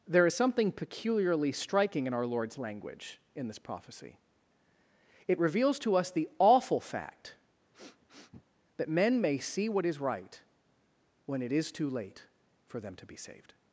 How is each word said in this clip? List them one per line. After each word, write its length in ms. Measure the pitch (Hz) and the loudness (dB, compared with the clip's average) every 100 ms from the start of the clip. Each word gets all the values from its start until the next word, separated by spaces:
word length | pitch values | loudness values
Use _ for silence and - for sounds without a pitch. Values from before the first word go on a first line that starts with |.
| - | 4
There 200 | 175 | 6
is 100 | 170 | 6
something 360 | - 254 240 208 | 4 2 2 0
peculiarly 800 | - 156 - 220 226 180 165 147 | 0 -10 -6 -2 0 2 2 0
striking 540 | 127 - 196 202 160 127 | -2 0 2 2 0 -2
in 60 | |
our 140 | 123 120 | -2 0
Lord's 320 | 120 113 135 | -2 -4 -6
language 600 | 117 104 - - - - _ | -8 -8 -12 -12 -16 -18 _
in 120 | - 120 | -8 -8
this 120 | 104 | -8
prophecy. 600 | - 92 - - - - _ _ _ _ _ _ _ _ _ _ - | -10 -10 -10 -16 -18 -18 _ _ _ _ _ _ _ _ _ _ -2
It 120 | 180 | 2
reveals 400 | 165 151 277 - | 4 4 2 2
to 140 | 226 | 2
us 160 | 185 180 | 2 2
the 180 | 165 156 - | -4 -4 4
awful 420 | 196 254 - 135 | 6 6 4 -2
fact, 540 | - 110 76 - - - _ _ _ _ - _ _ - - - _ _ _ - | -2 -8 -8 -14 -20 -20 _ _ _ _ -20 _ _ -20 -20 -20 _ _ _ -8
that 120 | 143 | -2
men 320 | 160 214 254 | 2 4 4
may 180 | 170 139 | 2 0
see 300 | - - 220 | -4 -2 0
what 180 | 196 175 | 0 0
is 140 | 143 | -2
right 420 | 135 104 95 - _ _ _ _ _ _ _ _ - | -2 -4 -8 -20 _ _ _ _ _ _ _ _ -6
when 160 | 135 | -4
it 100 | 123 | 0
is 180 | 147 160 | 0 0
too 180 | - 147 | -4 -4
late 380 | 127 95 - - _ _ _ _ | -4 -8 -14 -20 _ _ _ _
for 140 | 123 | -10
them 160 | 101 95 | -10 -14
to 100 | 104 | -18
be 100 | - | -16
saved. 380 | - - - _ _ | -16 -18 -20 _ _